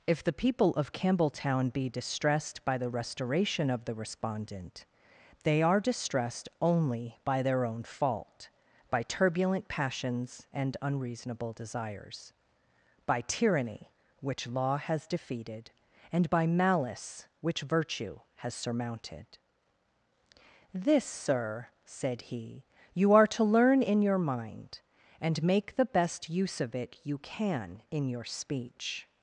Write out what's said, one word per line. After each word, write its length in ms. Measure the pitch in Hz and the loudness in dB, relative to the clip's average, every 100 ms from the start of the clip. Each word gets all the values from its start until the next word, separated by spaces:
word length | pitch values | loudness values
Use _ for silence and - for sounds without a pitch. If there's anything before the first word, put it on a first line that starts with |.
| - | 0
If 160 | 165 | 0
the 100 | - | 0
people 400 | - 247 247 180 | 0 -2 4 4
of 180 | 147 143 | 4 -4
Campbelltown 760 | - 185 190 151 - 139 131 131 | 0 2 4 2 0 0 2 0
be 160 | 139 131 | 0 -4
distressed 760 | - - - 147 151 - - | -4 -8 0 2 2 -2 -6
by 120 | - 131 | -2 -2
the 120 | 123 | -2
restoration 800 | 120 113 - 123 151 202 - 143 | -4 -6 -6 0 0 0 0 0
of 160 | 123 | 0
the 80 | 117 | -4
respondent, 920 | 110 110 - 113 107 107 98 87 - - _ _ - - _ | -8 -8 -6 -6 -6 -8 -10 -12 -16 -20 _ _ -20 -20 _
they 180 | 160 151 | 0 4
are 180 | 160 202 | 4 4
distressed 720 | 247 240 - 135 117 - - _ | 2 -2 -2 0 -2 -6 -16 _
only 600 | 165 170 151 117 120 - | 2 4 2 0 -6 -6
by 180 | - 135 | -2 0
their 240 | 127 131 120 | 2 2 0
own 160 | 113 | -4
fault; 680 | 113 - 143 107 - _ - _ _ _ _ | -10 -2 0 0 -6 _ -20 _ _ _ _
by 120 | 123 | -2
turbulent 640 | - - 185 170 185 185 - | -2 2 2 4 0 0 -4
passions 800 | - 135 - 127 120 123 - - | -4 -4 -2 -2 -2 -4 -10 -10
and 240 | 139 135 - | -4 -4 -2
unreasonable 720 | 139 139 123 117 123 113 117 | -4 -2 -4 -8 -8 -6 -8
desires; 800 | 110 113 123 110 98 82 - - _ _ _ _ _ _ _ - | -8 -8 -6 -6 -8 -12 -16 -18 _ _ _ _ _ _ _ -2
by 160 | 123 | -2
tyranny, 680 | - - 226 160 120 101 - _ _ _ | -2 2 4 4 0 -8 -16 _ _ _
which 260 | 139 131 123 | -6 -4 -4
law 300 | 127 131 143 | -2 0 -2
has 320 | - 156 - | -2 -4 -2
defeated, 640 | 175 - 120 113 110 - _ _ _ - | -6 -4 -8 -8 -12 -16 _ _ _ -2
and 180 | 170 170 | 0 2
by 160 | 170 165 | 4 4
malice, 800 | 170 185 180 123 98 - - - _ | 4 4 2 0 -6 -12 -16 -20 _
which 220 | 143 - | -4 -4
virtue 580 | 135 165 156 - 104 69 _ _ | 0 0 0 -6 -6 -10 _ _
has 180 | 123 | -8
surmounted.' 840 | - 123 117 117 113 - 78 113 - _ _ _ _ _ _ _ _ _ - - - _ | -6 -4 -2 -4 -8 -10 -14 -16 -20 _ _ _ _ _ _ _ _ _ -20 -20 -20 _
'This, 320 | 185 190 302 | -2 4 4
Sir, 640 | - - - 127 110 110 123 _ | 2 -6 0 0 0 -6 -10 _
(said 360 | - - 139 123 - | -20 -6 -4 -4 -8
he,) 320 | 120 113 120 - _ - | -10 -10 -16 -20 _ -10
you 180 | 175 202 | 2 8
are 140 | 214 214 | 8 8
to 160 | - | 4
learn 400 | 220 220 254 269 | 4 6 6 6
in 180 | 226 208 | 4 4
your 180 | 202 190 | 4 2
mind, 600 | 156 123 110 107 104 - _ _ _ - | 2 -2 -6 -12 -16 -18 _ _ _ -4
and 220 | 160 156 | -2 2
make 320 | 170 196 - | 4 2 0
the 120 | - 254 | 0 2
best 440 | 180 170 - - | 4 2 -2 -4
use 300 | 170 190 - | -2 -2 -2
of 120 | 127 | -4
it 280 | 127 117 - | -4 -8 -10
you 160 | 143 143 | -8 -6
can 640 | - - 214 143 90 101 _ | -8 -4 -2 -2 -4 -12 _
in 180 | 151 135 | -2 -2
your 160 | 120 | -4
speech.' 840 | 113 - - 139 120 - - - - _ | -8 -12 -6 -6 -6 -10 -10 -10 -12 _